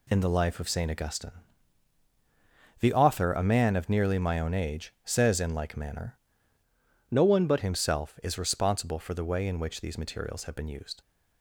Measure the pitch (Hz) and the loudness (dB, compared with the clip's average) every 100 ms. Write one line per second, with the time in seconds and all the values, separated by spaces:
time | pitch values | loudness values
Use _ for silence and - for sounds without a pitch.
0 | - 101 92 87 87 - 85 90 82 80 | 2 2 4 2 2 -2 -4 -2 -2 -4
1 | 78 - - - _ _ _ _ _ _ | -6 -8 -12 -16 _ _ _ _ _ _
2 | _ _ _ _ _ _ _ _ 120 127 | _ _ _ _ _ _ _ _ 2 6
3 | 147 - 87 - 92 120 117 92 85 104 | 4 4 0 2 4 4 4 2 2 2
4 | 98 95 87 82 80 95 78 78 - _ | 2 2 0 0 0 -2 -2 -6 -12 _
5 | - - 120 90 85 80 76 76 76 - | -4 2 2 2 -2 -4 -6 -8 -8 -8
6 | 107 _ _ _ _ _ _ _ _ _ | -12 _ _ _ _ _ _ _ _ _
7 | _ 120 185 196 170 143 95 90 - 76 | _ 4 6 4 4 2 0 -2 0 -2
8 | 76 - 87 90 87 - 98 101 85 80 | -4 -10 -8 -6 -4 0 0 0 -4 -8
9 | - 87 82 90 98 87 80 - 80 80 | -6 -6 -2 -2 -2 -2 -4 -6 -10 -8
10 | 78 - 73 - - - 78 69 - - | -8 -8 -8 -8 -10 -8 -8 -10 -12 -18
11 | _ _ _ _ | _ _ _ _